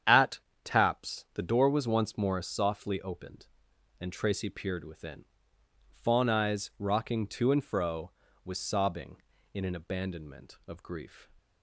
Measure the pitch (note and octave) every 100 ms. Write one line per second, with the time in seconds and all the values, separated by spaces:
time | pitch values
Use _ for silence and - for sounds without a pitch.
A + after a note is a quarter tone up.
0 | - B2 C3+ - _ _ - A#2 F#2+ -
1 | - - - - F2 A#2+ C#3 C#3+ B2 A2+
2 | G#2+ - G2 F#2 - - G2+ G#2 G#2 F#2+
3 | F#2+ F2 - - - _ _ _ _ _
4 | F2+ - G#2+ G2 G2+ - G2 F2 D#2 D#2
5 | D#2+ D2 - _ _ _ _ _ - -
6 | - A#2+ B2 A2 G#2 G#2 - _ G2+ G#2+
7 | - A2+ G2+ - B2 C#3+ - G2+ E2+ E2
8 | E2 _ _ _ - F2+ - G2+ G2 E2+
9 | - - _ _ _ G2+ F#2 F2 - F#2
10 | F#2+ E2+ D2+ C2+ - - - F2 - E2+
11 | - - - - _ _